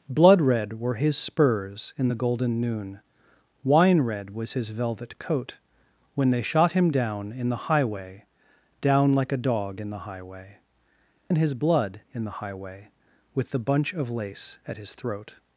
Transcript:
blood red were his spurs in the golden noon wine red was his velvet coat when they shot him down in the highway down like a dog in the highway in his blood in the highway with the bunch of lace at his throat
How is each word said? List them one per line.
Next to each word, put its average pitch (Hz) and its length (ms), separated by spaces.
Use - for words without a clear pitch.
blood 170 320
red 110 380
were 120 160
his 143 220
spurs 104 800
in 131 120
the 123 80
golden 120 440
noon 107 400
wine 165 380
red 104 300
was 110 220
his 113 160
velvet 117 480
coat - 380
when 135 160
they 123 100
shot 160 300
him 180 180
down 107 440
in 123 160
the 117 180
highway 104 560
down 139 340
like 135 200
a 123 100
dog 101 380
in 104 80
the 101 160
highway 95 520
in 175 80
his 156 180
blood 120 460
in 117 100
the 104 160
highway 98 520
with 127 160
the 110 80
bunch 139 340
of 147 160
lace 110 560
at 110 120
his 104 160
throat 107 420